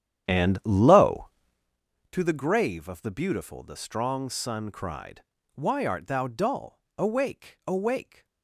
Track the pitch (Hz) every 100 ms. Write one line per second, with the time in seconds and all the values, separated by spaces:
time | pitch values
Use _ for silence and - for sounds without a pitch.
0 | _ _ - 92 87 95 110 95 123 196
1 | - 50 - _ _ _ _ _ _ _
2 | _ - 175 151 139 226 160 82 78 90
3 | 113 95 190 107 - 64 113 - - 110
4 | 123 135 131 - 127 110 107 - 92 71
5 | 50 - _ _ _ - 165 285 175 90
6 | 87 135 127 117 214 269 - _ _ -
7 | 196 240 269 - - _ - 190 214 262
8 | - - _ _